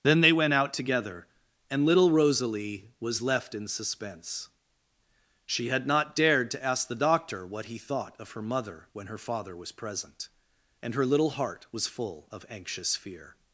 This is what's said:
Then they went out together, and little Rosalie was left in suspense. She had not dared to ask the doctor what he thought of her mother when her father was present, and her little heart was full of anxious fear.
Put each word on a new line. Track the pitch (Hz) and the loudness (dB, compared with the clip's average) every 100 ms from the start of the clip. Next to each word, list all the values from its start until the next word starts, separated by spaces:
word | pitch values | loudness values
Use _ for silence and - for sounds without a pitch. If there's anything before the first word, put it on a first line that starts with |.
Then | 143 160 | 6 8
they | 160 | 8
went | 160 156 | 6 4
out | 139 139 | 4 2
together, | - 127 127 104 87 - _ _ _ _ | -2 0 0 -2 -10 -16 _ _ _ _
and | 139 | 2
little | 151 180 180 | 6 6 6
Rosalie | 156 147 127 120 107 104 101 - _ | 6 4 4 0 -4 -6 -8 -12 _
was | 113 113 | -4 -2
left | 127 131 - | 0 0 -2
in | 107 104 | -10 -6
suspense. | - 107 - 104 85 - - - _ _ _ _ _ _ _ _ _ | -6 -6 -6 -10 -12 -10 -10 -10 _ _ _ _ _ _ _ _ _
She | - - 120 | -6 -4 -2
had | 131 | -2
not | 135 151 151 | 2 2 2
dared | - 156 139 117 | 2 4 4 2
to | - | -2
ask | 131 127 - | -2 -2 -2
the | |
doctor | 117 147 165 - 95 | 0 2 2 0 -12
what | 90 107 | -8 -10
he | 104 113 | -8 -12
thought | - 139 107 - | -6 -6 -6 -12
of | 107 | -14
her | 113 | -10
mother | 107 131 104 80 - | -4 -4 -4 -14 -14
when | 104 98 | -12 -10
her | 110 | -10
father | - 117 101 | -6 -6 -6
was | 87 85 | -12 -12
present, | - 110 98 - _ - _ _ _ _ _ | -10 -8 -8 -10 _ -18 _ _ _ _ _
and | 120 | -6
her | 120 | -2
little | 127 143 156 | 2 2 2
heart | 139 123 87 - | 0 -6 -6 -12
was | 113 - | -4 -4
full | - 110 78 _ | -4 -8 -8 _
of | 101 - | -16 -14
anxious | 107 90 - 87 - | -14 -10 -8 -4 -6
fear. | 101 87 78 _ _ | -8 -14 -16 _ _